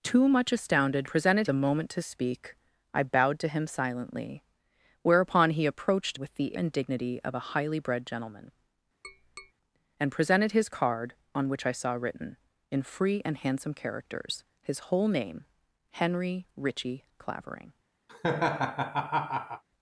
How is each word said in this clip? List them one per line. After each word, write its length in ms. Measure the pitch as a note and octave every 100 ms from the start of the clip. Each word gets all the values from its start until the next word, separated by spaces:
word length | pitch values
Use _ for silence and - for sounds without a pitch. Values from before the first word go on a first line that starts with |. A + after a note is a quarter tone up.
Too 240 | - B3 C4+
much 240 | C4 B3
astounded 560 | A#3 - D3+ C#3 C#3 C#3
presented 420 | E3 F#3 G3+ G#3+
the 80 |
moment 360 | C3+ C#3 D3 D#3+
to 100 | -
speak, 540 | - - B2 B2 - - _ _ _
I 100 | C#3+
bowed 360 | C#3 C3 C3 D3+
to 80 | D#3+
him 200 | D3+ D#3
silently, 760 | - B2+ B2 A#2+ B2+ A#2 C#3+ _ _ _ _ _ _
whereupon 500 | - F3 F3+ F#3 E3
he 140 | D#3+ D3+
approached 520 | - - G3 -
with 200 | - C#3 -
the 220 | C#3
and 180 | - E3+
dignity 500 | C#3+ C3 B2+ B2 B2
of 120 | -
a 200 | B2 -
highly 260 | D#3 D3+ D#3
bred 260 | C#3 B2 B2
gentleman, 460 | A#2 A2+ G2+ - _ _ _ _ _ - - _ - - _ _ _ _ _
and 120 | C#3+
presented 420 | - D#3+ F#3 G#3+
his 160 | A3 G#3+
card, 460 | - B2+ A#2 A#2+ - _
on 140 | C#3 C3+
which 160 | C#3
I 80 | B2+
saw 200 | B2 B2+
written, 440 | B2 A#2+ - D2+ - _ _ _
in 140 | C#3
free 380 | C3 - F#3+ G3+
and 120 | D#3 D3+
handsome 360 | C3+ C3+ D#3+
characters, 680 | D3 A#2 G#2 - - - - _ _
his 180 | - C#3
whole 300 | - F#3 G#3+
name, 360 | E3+ G2 D#2+ - _ _ _ _
Henry 580 | - E3+ F3 F3+ F3+ F3+
Ritchie 480 | - C#3 - B2 C3+ _ _
Clavering. 560 | - - - - - _ _ _ _ - E3 D3+ D#3+ - C3+ - - C#3+ B2 C3+ D3+ C3 - A#2+ _ _